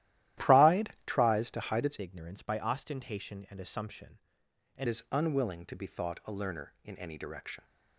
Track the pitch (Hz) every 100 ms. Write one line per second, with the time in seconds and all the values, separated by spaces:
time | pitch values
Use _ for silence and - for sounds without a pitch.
0 | _ _ _ - - 135 156 180 220 -
1 | - - 117 107 117 113 - 113 143 -
2 | 92 92 82 101 - 110 107 120 - 135
3 | - 101 - 101 98 98 92 - 107 -
4 | 73 - _ _ _ _ _ - 131 113
5 | - 139 160 139 113 85 82 92 95 -
6 | 87 85 - 98 98 82 71 _ - 98
7 | 87 76 76 78 - - _ _ _